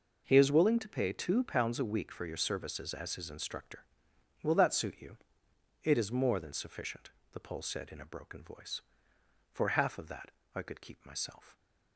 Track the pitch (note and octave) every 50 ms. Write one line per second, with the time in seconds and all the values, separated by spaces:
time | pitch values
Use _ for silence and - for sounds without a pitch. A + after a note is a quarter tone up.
0 | _ _ _ _ _ - C3+ C3+ C#3 C#3 C#3+ D#3 F3+ G#3+ A#3 A#3 - G#3 - C3+
1 | G#2 F#2 - - - - F#3+ B3 B3 - - C3+ A#2 A#2 A#2+ C3 C3 G#2+ G#2+ G#2
2 | - - - - F#2 E2 D#2+ - - - G#2 F2+ D#2+ D#2 - - D2+ D2+ - -
3 | E2 - - F#2 E2+ E2 D2 D2+ - - - - - _ - - - _ _ _
4 | _ _ _ _ _ _ _ _ - D3+ E3 F#3+ F#3 D3 - - - G2+ - -
5 | - C#2 - - - _ _ _ _ _ _ _ _ _ _ _ - D#3+ D3 B2
6 | G#2 G2 A#2 B2+ C3+ B2+ G#2+ F#2 D#2+ D2+ - - - F#2+ - - - - - -
7 | _ - _ _ _ _ - - - - - C#2+ - - - - - - - D2
8 | D2 D#2 - - - _ - - - - - - - - - - _ _ _ _
9 | _ _ _ _ _ _ _ _ _ _ _ - A2 G2+ - D3+ C#3 C#3 - -
10 | E2 D#2 D#2 - - - _ _ _ _ _ G2+ F2 - - - - - - _
11 | _ C#2 C#2 - - - - - - - - _ _ _ _ _ _ _ _